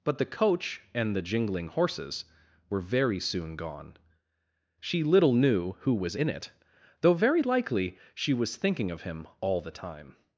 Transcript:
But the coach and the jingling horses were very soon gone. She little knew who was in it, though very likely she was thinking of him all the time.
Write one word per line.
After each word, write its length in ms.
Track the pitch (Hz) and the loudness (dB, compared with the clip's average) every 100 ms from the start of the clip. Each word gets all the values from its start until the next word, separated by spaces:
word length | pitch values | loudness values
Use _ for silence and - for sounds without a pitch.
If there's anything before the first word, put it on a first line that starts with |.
But 140 | - 139 | -4 -2
the 80 | |
coach 560 | 127 - 220 180 - - _ | -4 2 2 2 -2 -10 _
and 220 | 123 110 | -2 0
the 60 | 98 | 0
jingling 460 | 87 113 110 90 82 | 0 0 0 -2 -4
horses 580 | - 170 - 71 - - _ _ _ _ | 0 0 -2 -8 -10 -12 _ _ _ _
were 120 | 98 | -4
very 380 | 90 123 131 95 | 0 2 2 0
soon 360 | - 92 80 | -2 -4 -6
gone. 420 | 80 82 73 76 - _ _ _ _ _ _ _ _ | -8 -8 -10 -16 -20 _ _ _ _ _ _ _ _
She 240 | - 175 | -4 -2
little 300 | 151 190 160 | 4 6 6
knew 400 | 120 139 101 87 - | 6 4 4 0 -2
who 120 | - | 0
was 220 | 110 90 | 0 0
in 160 | 101 151 | -2 -4
it, 220 | 73 - _ _ _ _ _ | -4 -12 _ _ _ _ _
though 120 | 170 | 4
very 280 | 170 226 330 | 4 2 2
likely 560 | 254 254 247 107 92 - - | 2 0 0 0 -2 -6 -20
she 200 | - - | -8 -2
was 220 | 123 113 | 0 0
thinking 360 | - 196 165 98 | -2 -2 0 -2
of 100 | 85 | -4
him 260 | 90 80 78 _ | -8 -10 -12 _
all 180 | 98 90 | -2 -2
the 120 | 82 | -4
time. 440 | - 90 76 71 - _ | -12 -12 -12 -16 -20 _